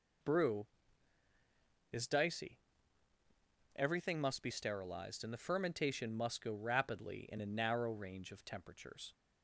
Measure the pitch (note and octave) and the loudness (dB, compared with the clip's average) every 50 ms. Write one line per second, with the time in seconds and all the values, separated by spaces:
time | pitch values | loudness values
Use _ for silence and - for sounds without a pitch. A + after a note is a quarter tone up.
0 | _ _ _ _ _ D3 D3 F3 E3 B2 G#2+ G#2 G#2 _ _ _ _ _ - _ | _ _ _ _ _ 4 6 6 6 6 4 2 -2 _ _ _ _ _ -20 _
1 | _ _ _ _ _ _ _ _ _ _ _ _ _ _ _ _ _ _ - A#2 | _ _ _ _ _ _ _ _ _ _ _ _ _ _ _ _ _ _ -4 -4
2 | A#2 - - C#3+ D#3 E3+ E3 - - - - _ _ _ _ _ _ _ _ _ | 0 4 4 4 4 4 2 -4 -8 -8 -10 _ _ _ _ _ _ _ _ _
3 | _ _ _ _ _ _ _ _ _ _ _ _ _ _ _ - C3+ C#3+ E3+ F3 | _ _ _ _ _ _ _ _ _ _ _ _ _ _ _ 2 2 4 4 2
4 | - F#3+ F3 D#3 D3 C3+ C3 - - B2 - - - A2 G#2 G2 F#2+ F2+ F2+ F2 | 0 0 0 2 2 0 0 0 -4 -4 -4 -2 -2 -2 -2 0 -4 -4 -6 -6
5 | F2+ G#2 A2 - - A2 A#2 - - - F3+ F#3+ F#3+ F3 E3+ - D#3+ C#3 C3 - | -6 -6 -8 -6 -6 -6 -6 -6 -2 0 0 2 0 -2 0 2 0 2 2 0
6 | B2+ A2+ A2+ A2 A#2 A#2 - - - A#2 G#2+ G#2 G#2+ A#2 A#2+ C3 C3+ - A#2 G2+ | -2 -2 0 0 0 0 -2 -2 -2 -2 -2 -2 0 2 2 2 2 2 -4 -4
7 | G#2+ G2 G2 G2+ - - - G#2+ G#2 G2+ G#2 A2+ A2+ A2+ A#2 A#2+ A#2+ A#2 A2 G#2 | -4 -6 -6 -6 -8 -8 -4 -4 -2 -2 0 2 2 4 4 2 2 0 0 -2
8 | G2+ F#2 F#2+ F#2+ F2+ - G#2 - - - - G2 - - - - - - - - | -6 -6 -8 -8 -8 -10 -12 -12 -8 -8 -8 -8 -8 -12 -16 -14 -14 -14 -12 -12
9 | - - - _ _ _ _ _ | -12 -14 -14 _ _ _ _ _